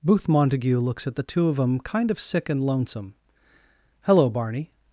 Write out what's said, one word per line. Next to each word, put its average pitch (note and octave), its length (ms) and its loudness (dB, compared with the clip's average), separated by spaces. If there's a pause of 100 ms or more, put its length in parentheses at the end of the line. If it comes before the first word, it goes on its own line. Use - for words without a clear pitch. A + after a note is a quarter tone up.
Booth F3+ 240 2
Montague C3 520 2
looks B2 260 -4
at C3 100 -8
the C#3 80 -6
two E3+ 280 -2
of C#3+ 100 -2
'em B2+ 200 0
kind A3+ 300 -4
of G#3 100 -2
sick - 300 -4
and C3+ 160 -2
lonesome. B2 500 -4 (880)
"Hello, F3 260 6
Barney! A#2 400 -4 (240)